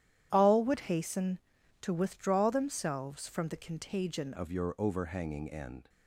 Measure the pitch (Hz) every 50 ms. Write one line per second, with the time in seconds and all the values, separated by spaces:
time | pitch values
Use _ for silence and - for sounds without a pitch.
0 | _ _ _ _ _ _ - 196 202 202 214 226 226 247 285 - - - 175 160
1 | 165 - - 190 185 185 185 - _ _ _ _ _ _ _ _ - - 180 165
2 | 190 185 - - - 196 190 190 208 226 233 269 269 285 - - - 165 139 135
3 | 135 139 143 - - - - - 165 156 - - - - 165 156 - - - 196
4 | 185 175 - - 143 135 - 82 90 80 90 92 87 87 - - 104 107 85 92
5 | 90 80 90 92 85 78 76 73 76 - - 78 69 64 64 64 - _ _ _
6 | _